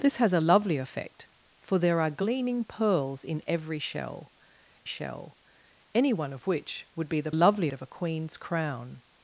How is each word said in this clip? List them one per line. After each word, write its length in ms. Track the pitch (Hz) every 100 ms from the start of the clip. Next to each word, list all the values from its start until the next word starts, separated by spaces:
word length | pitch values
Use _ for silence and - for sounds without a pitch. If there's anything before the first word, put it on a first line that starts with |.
This 140 | 277
has 180 | - 220
a 80 | 175
lovely 360 | 160 196 208 143
effect, 500 | 131 - - - - _ _ _
for 160 | - 190
there 240 | 170 170
are 80 | 156
gleaming 540 | 147 202 262 247 240
pearls 600 | 226 - 220 175 135 135
in 200 | - 156
every 320 | - 165 156 151
shell 540 | - 143 127 - 147 _ - - - -
shell, 540 | - - 143 - - - _ _ - _ _
any 180 | 226 277
one 200 | 190 143
of 140 | 135 190
which 400 | 170 - - - -
would 140 | 156
be 100 | 156
the 100 | 147
lovely 360 | 160 175 208 160
of 100 | 135
a 40 | -
queen's 500 | - 170 160 160 -
crown. 680 | - 170 156 123 123 135 _ _